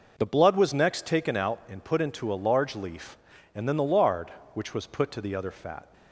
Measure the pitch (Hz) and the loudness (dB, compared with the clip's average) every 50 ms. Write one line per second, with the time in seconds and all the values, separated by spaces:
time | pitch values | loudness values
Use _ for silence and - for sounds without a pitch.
0 | _ - - - 113 95 - 143 165 196 196 196 196 147 139 139 156 180 - - | _ -20 -4 -4 -4 0 4 6 6 6 6 6 2 2 4 2 2 2 0 -4
1 | - - 165 160 160 156 120 101 95 104 117 - - - 98 95 - - 160 160 | -4 0 0 0 0 0 0 0 0 0 -2 -4 -10 -16 -16 -14 -4 -2 -2 0
2 | 160 143 127 - 127 110 101 92 98 110 120 135 143 135 - 107 98 90 82 85 | 0 -2 -4 -6 -4 -4 -2 0 2 2 2 2 2 0 -4 -8 -8 -8 -8 -12
3 | - - - _ _ _ - - - _ _ 104 107 131 147 156 139 143 170 208 | -14 -18 -20 _ _ _ -20 -20 -20 _ _ -6 -4 -2 0 0 0 2 4 4
4 | 185 120 92 85 85 - - - - - - 110 107 - - 113 - - - - | 4 4 2 -2 -6 -12 -16 -20 -20 -10 -8 -8 -8 -4 -6 -8 -8 -8 -2 -2
5 | 143 - - 117 101 101 98 95 92 92 - - - 90 80 - - _ _ _ | -2 -2 -2 -8 -6 -4 -4 -4 -6 -6 -10 -10 -12 -12 -12 -12 -14 _ _ _
6 | _ _ | _ _